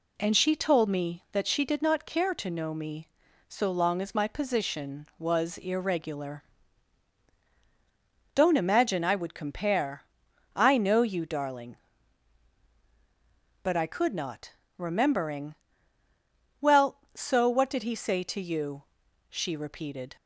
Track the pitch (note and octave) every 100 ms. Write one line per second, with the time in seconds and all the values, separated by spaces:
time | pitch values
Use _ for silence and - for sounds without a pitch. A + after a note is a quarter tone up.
0 | _ - G#3+ G#3+ D4+ D#4 - C4+ G#3+ F#3
1 | E3+ F3 _ G3+ G3 - C#4 D4 D#4 D#4
2 | - E4 F#4+ F4 F#3+ E3+ D#3+ D#3 D#3 D#3
3 | D#3+ _ _ _ _ - G3+ F3+ F3 F3+
4 | G3 G#3+ G#3+ - C4+ A#3+ - D#3 C#3 C#3
5 | D3 _ E3 E3+ E3 - F#3 F#3 F#3 E3+
6 | D#3 D3 C#3+ D3 _ _ _ _ _ _
7 | _ _ _ _ _ _ _ _ _ _
8 | _ _ _ - E4+ C#4+ F3+ G#3+ B3 F#3
9 | E3+ G3 E3+ - D3 - G#3 F#3+ C#3 C#3
10 | _ _ _ _ _ - A#3 C#4 G3 A3+
11 | A#3 F#3 D#3+ D3 C#3 B2+ A#2+ A#2 _ _
12 | _ _ _ _ _ _ _ _ _ _
13 | _ _ _ _ _ _ F#3+ E3+ D#3+ -
14 | E4+ F#3+ C3+ G#2+ - _ _ - F3 F3
15 | C#4+ A#3+ D#3 D3 D3 D#3 _ _ _ _
16 | _ _ _ _ _ _ C#4+ C#4+ C#4 -
17 | _ - - B3 A#3+ A#3+ C4+ C4 G#3 A3+
18 | - F#3 F#3 G#3 F3 D#3+ D3 C#3+ _ _
19 | _ _ _ - - D#3 D3 - D3+ C3+
20 | B2+ -